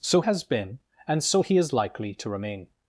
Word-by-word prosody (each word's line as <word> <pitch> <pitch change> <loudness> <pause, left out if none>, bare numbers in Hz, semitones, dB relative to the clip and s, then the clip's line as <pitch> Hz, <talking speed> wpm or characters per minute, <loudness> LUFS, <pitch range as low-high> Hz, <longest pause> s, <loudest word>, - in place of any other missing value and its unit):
So 180 - +5
has 185 -2 0
been, 100 +4 -3 0.3
and 155 -1 +1
so 190 +5 +5
he 190 +2 +2
is 170 -5 +3
likely 110 -5 -2
to - - -8
remain. 100 -2 -7
140 Hz, 210 wpm, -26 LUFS, -, 0.3 s, So